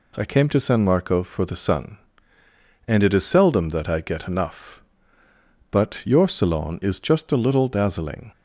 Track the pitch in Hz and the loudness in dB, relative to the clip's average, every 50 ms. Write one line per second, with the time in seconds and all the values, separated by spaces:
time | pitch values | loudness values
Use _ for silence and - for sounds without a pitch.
0 | _ _ - - 107 - - 139 143 147 - 139 - - 123 113 104 95 92 90 | _ _ -8 -8 -8 0 2 2 2 4 2 0 2 2 2 4 4 4 2 0
1 | - - 92 90 90 - - - 92 - 87 - - - 92 71 58 - - _ | 0 0 0 0 0 -4 -4 -4 -4 -4 -2 -4 -2 -2 -2 -2 -4 -12 -20 _
2 | _ _ _ _ _ _ _ _ _ _ _ _ _ _ _ _ _ - 113 107 | _ _ _ _ _ _ _ _ _ _ _ _ _ _ _ _ _ 0 2 4
3 | 101 98 98 98 90 - - 175 196 180 135 98 82 80 80 80 78 - 82 80 | 4 4 4 2 2 4 4 4 4 4 2 0 -2 -2 -4 -4 -4 -2 -4 -4
4 | - - 85 80 - - 90 92 87 76 - - - - - - _ _ _ _ | -4 -6 -8 -6 -6 -6 -4 -4 -4 -4 -8 -16 -20 -20 -20 -20 _ _ _ _
5 | _ _ _ _ _ _ _ _ _ _ _ _ _ _ - 101 107 - - - | _ _ _ _ _ _ _ _ _ _ _ _ _ _ 0 0 0 0 -4 -10
6 | - - 120 156 190 180 - - 104 87 82 78 78 78 85 - - 101 90 - | -2 2 4 4 4 2 0 0 0 0 0 -2 -4 -6 -8 -4 -4 -4 -4 -4
7 | - - 156 156 - - 147 123 113 131 135 135 131 123 - 101 101 101 - - | 0 0 0 0 0 -2 -2 0 0 0 0 0 0 0 0 0 0 0 -2 -4
8 | 80 73 - - - 107 _ _ | -8 -8 -8 -12 -14 -20 _ _